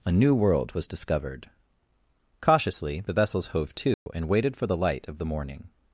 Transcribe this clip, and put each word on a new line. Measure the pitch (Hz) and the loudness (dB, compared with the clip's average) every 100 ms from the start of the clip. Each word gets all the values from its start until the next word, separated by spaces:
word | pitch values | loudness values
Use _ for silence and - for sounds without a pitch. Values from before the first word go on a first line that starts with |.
A | - | 2
new | 87 139 | 4 4
world | 131 104 80 58 | 4 4 2 0
was | 90 - | -6 -4
discovered. | 90 - 76 69 65 - _ _ _ _ _ _ _ _ _ | -6 -2 -2 -4 -12 -18 _ _ _ _ _ _ _ _ _
Cautiously | - 160 - - 78 73 | 2 4 2 -2 -2 -4
the | 101 | -2
vessels | 90 104 95 - | 0 2 0 -2
hove | 82 76 - | -2 -2 -2
to | 139 117 - | -2 -2 -4
and | 85 80 | -6 0
waited | 104 135 135 | 2 0 -4
for | 104 | -2
the | 87 | 0
light | 90 67 - | 0 0 -8
of | 78 | -6
the | 80 | -4
morning. | 78 69 69 - _ _ | -4 -6 -12 -18 _ _